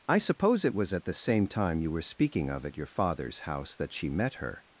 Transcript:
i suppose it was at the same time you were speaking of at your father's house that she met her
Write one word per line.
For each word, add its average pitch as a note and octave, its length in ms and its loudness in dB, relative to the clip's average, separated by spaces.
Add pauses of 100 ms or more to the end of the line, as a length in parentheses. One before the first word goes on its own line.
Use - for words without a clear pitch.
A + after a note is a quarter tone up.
i D#3+ 100 6
suppose G#3 480 4
it C3 100 2
was F#2+ 180 0
at F2 120 -2
the E2+ 80 -2
same G#2 340 2
time F2+ 320 0
you D#2+ 120 0
were D#2+ 100 -2
speaking F2 480 0
of C#2 160 -4
at D2 100 -6
your D2 100 -6
father's C#2+ 560 -2
house C#2+ 340 -6
that - 180 -6
she - 160 -4
met G2 260 -2
her - 300 -8 (140)